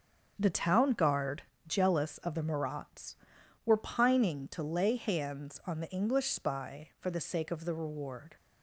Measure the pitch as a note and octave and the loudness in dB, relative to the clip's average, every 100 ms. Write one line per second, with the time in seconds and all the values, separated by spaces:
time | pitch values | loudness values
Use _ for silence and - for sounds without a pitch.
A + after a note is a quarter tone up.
0 | _ _ _ - G3 - E3 F#3+ C#4 A3+ | _ _ _ 2 2 2 2 4 4 4
1 | D3+ C#3+ C#3 C#3+ - _ - - F#3 E3 | 4 2 -2 -6 -12 _ -4 2 4 4
2 | D#3 - F3 D#3+ D#3 D3 C3+ D3 - - | 0 -4 -4 -2 -2 -2 -2 -4 -10 -16
3 | - - - - - _ - A3 - - | -16 -18 -20 -20 -20 _ 2 2 2 2
4 | B3 B3+ G3+ D3 C3+ - D3+ E3+ G3+ B3 | 4 6 4 0 -6 -4 -2 2 2 2
5 | - E3+ C#3+ C#3 C#3+ - - D#3+ E3 F#3 | 0 0 -2 -6 -10 -10 -6 -4 -4 -2
6 | G#3+ C4+ - - D3+ C#3 C3+ C#3+ D3+ _ | 0 0 0 -2 -2 -2 -6 -10 -16 _
7 | F#3 E3+ - E3 D#3+ D#3+ E3 D#3+ D#3 D3+ | -4 -4 -2 -4 -2 -4 -4 -4 -4 -4
8 | C#3 B2 D3 - _ _ | -6 -8 -12 -20 _ _